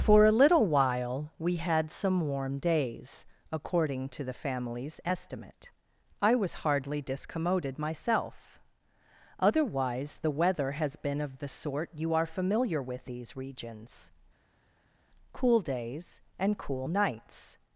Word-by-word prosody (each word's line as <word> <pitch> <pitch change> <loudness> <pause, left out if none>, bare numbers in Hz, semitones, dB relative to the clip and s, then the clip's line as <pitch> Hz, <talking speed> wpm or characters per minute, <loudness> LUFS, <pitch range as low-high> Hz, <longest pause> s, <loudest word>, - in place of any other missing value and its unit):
For 210 0 +9
a 215 - +8
little 280 +5 +7
while 135 -2 +1
we 175 +2 0
had 160 -2 +1
some 185 -4 +1
warm 135 -1 -2
days 140 -5 -1 0.2
according 155 -4 -1
to 140 +2 -7
the 130 -1 -5
family's 125 +2 -5
estimate; 185 - -6 0.5
I 215 +3 +7
was 210 -8 0
hardly 145 0 0
discommoded 145 +2 -2
myself. 160 +9 -2 0.8
Otherwise 135 - +2
the 155 - +2
weather 155 -2 +1
has 145 0 -2
been 145 -1 -3
of 135 -3 -6
the 145 +1 -6
sort 150 +3 -4
you 160 +1 -1
are 160 +1 +3
familiar 185 - 0
with 125 0 -8
these 125 -1 -10
regions: 120 -4 -10 1.2
cool 240 -3 +4
days 135 - -5 0.2
and 200 +2 +2
cool 130 -7 -5
nights. 170 - -2
150 Hz, 130 wpm, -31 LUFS, 135-175 Hz, 1.2 s, For